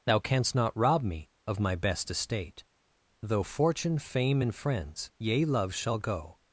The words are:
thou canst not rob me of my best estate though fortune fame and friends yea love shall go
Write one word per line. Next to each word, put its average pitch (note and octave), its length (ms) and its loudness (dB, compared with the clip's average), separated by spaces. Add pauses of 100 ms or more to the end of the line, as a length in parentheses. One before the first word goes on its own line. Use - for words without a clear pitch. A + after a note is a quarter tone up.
thou A2 140 4
canst C3 360 0
not B2 200 2
rob C3+ 280 4
me E2 260 -4 (180)
of G2+ 120 -4
my F#2+ 160 2
best F2+ 360 -2
estate - 520 -6 (600)
though G#2+ 200 2
fortune D#3+ 560 0
fame C3+ 420 2
and A#2+ 160 0
friends F2+ 640 -4
yea A2+ 240 2
love A2+ 320 0
shall A2+ 240 -2
go F2 400 -6 (140)